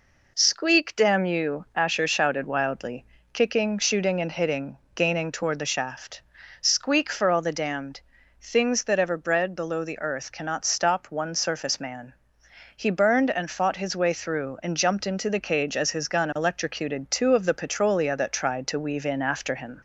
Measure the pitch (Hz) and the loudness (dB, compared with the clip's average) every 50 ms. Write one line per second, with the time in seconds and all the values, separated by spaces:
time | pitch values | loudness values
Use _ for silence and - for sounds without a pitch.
0 | _ _ _ _ _ _ _ - - - - - - 330 339 330 302 - - - | _ _ _ _ _ _ _ 2 2 2 2 0 2 4 4 4 2 0 2 4
1 | 220 208 196 190 185 180 175 165 160 151 143 151 180 _ _ 165 165 165 - - | 4 6 6 4 4 2 2 2 0 0 -2 -4 -8 _ _ 2 2 2 2 0
2 | 160 156 - - 156 147 135 139 135 139 139 139 135 135 135 - - 120 123 131 | 0 0 2 2 2 2 2 0 -2 0 0 0 0 0 -2 -4 -8 -10 -10 -10
3 | - - - _ _ _ _ - 233 226 - 226 214 214 214 202 - - 214 202 | -14 -18 -20 _ _ _ _ 0 0 2 2 0 0 0 0 0 0 0 0 2
4 | 185 190 185 180 170 165 165 180 175 156 147 139 139 139 139 - _ _ _ - | 2 2 0 0 -2 -4 0 0 0 0 0 -2 -4 -8 -12 -16 _ _ _ 0
5 | 170 170 170 170 160 160 - - 170 160 151 147 147 - - 143 127 131 131 - | 0 2 2 0 -2 -4 -4 -2 -2 -2 0 -2 -2 -2 -2 -2 -4 -4 -6 -12
6 | - - - - _ _ _ - - - - - - - - - - 269 285 302 | -16 -16 -18 -18 _ _ _ -20 -20 -20 -18 -4 0 0 0 0 0 2 2 2
7 | 294 - - - 208 185 175 170 165 170 156 156 156 147 143 139 139 139 139 - | 2 0 -2 2 2 4 4 4 2 0 -2 -2 -4 -4 -4 -6 -6 -10 -12 -16
8 | _ _ _ _ _ _ _ _ - - - 240 240 240 247 240 - - 208 190 | _ _ _ _ _ _ _ _ -16 0 0 2 2 2 0 -2 0 2 2 2
9 | 185 170 175 165 156 170 165 170 180 190 180 180 165 165 165 160 165 160 160 - | 2 2 0 -4 0 2 2 2 2 0 -2 -6 -4 -4 -2 -4 -4 -4 -6 -6
10 | - 156 139 135 143 - - - 160 156 160 - - - - - - 175 180 185 | -4 -4 -4 -4 -8 -10 -12 -8 -6 -4 -4 -2 -2 -2 0 2 2 2 2 0
11 | - - 156 151 156 165 165 - - 175 160 151 - 135 - - 139 127 127 123 | -4 -6 -4 -4 -4 -2 -4 -2 -2 -2 -2 -4 -2 -4 -4 -4 -4 -10 -10 -12
12 | 120 123 - _ _ _ _ _ _ _ - - - - _ - - 220 185 - | -14 -16 -20 _ _ _ _ _ _ _ -20 -20 -20 -20 _ -2 -2 0 2 4
13 | 202 214 233 254 269 254 - 180 175 165 - - 185 190 - 180 196 185 180 180 | 4 4 6 4 4 2 0 -2 -4 -6 -2 0 0 0 0 -2 -6 -6 -2 0
14 | 180 175 165 - - 170 160 151 139 135 131 - - 175 165 151 - 175 196 196 | 2 0 0 -2 -4 -4 -4 -2 -4 -6 -8 -6 -4 -4 0 2 2 2 2 0
15 | - 196 190 190 - 214 202 202 - - 165 147 143 147 - - 151 147 - 160 | -2 -4 -4 -2 -2 -2 -2 -2 0 0 0 0 0 0 -2 -2 -2 -2 -2 -4
16 | 151 - - 170 165 156 143 151 160 175 175 - - 156 - - 156 147 143 135 | -4 0 0 0 0 0 -2 0 0 0 0 -2 -6 -6 -4 -4 -4 -4 -4 -6
17 | 139 _ - - 247 254 262 233 190 175 165 - 165 143 - - 208 214 202 180 | -4 _ -2 2 4 6 6 6 4 2 0 0 -4 -6 0 2 2 4 4 4
18 | 156 143 139 135 131 - - - - 135 127 127 131 - - 147 151 147 147 143 | 2 2 2 0 0 -2 -2 -2 0 0 -2 -2 -4 -4 -4 -2 -2 -2 -4 -2
19 | 139 147 139 135 135 135 143 - - - 131 - 135 117 123 - | -2 -2 -2 0 0 0 0 -2 -4 -6 -4 -4 -6 -12 -12 -14